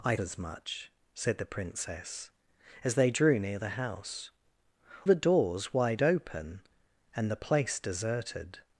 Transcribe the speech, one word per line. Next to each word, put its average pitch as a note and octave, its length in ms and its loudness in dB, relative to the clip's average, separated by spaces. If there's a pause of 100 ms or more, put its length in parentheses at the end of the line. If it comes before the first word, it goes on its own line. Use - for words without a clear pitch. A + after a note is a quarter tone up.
"I A#2+ 160 2
as F2+ 180 -6
much," - 540 -10 (220)
said - 260 -2
the - 80 -4
princess, - 840 -10 (540)
as A#2+ 120 0
they B2+ 140 6
drew C#3+ 300 6
near G2+ 200 -2
the G#2 100 -4
house. G#2 640 -8 (720)
"The F#3+ 120 6
doors B2+ 580 4
wide A#2+ 300 2
open F#2+ 580 0 (540)
and A2 140 0
the G#2 80 -2
place - 420 0
deserted." G2 800 -6 (200)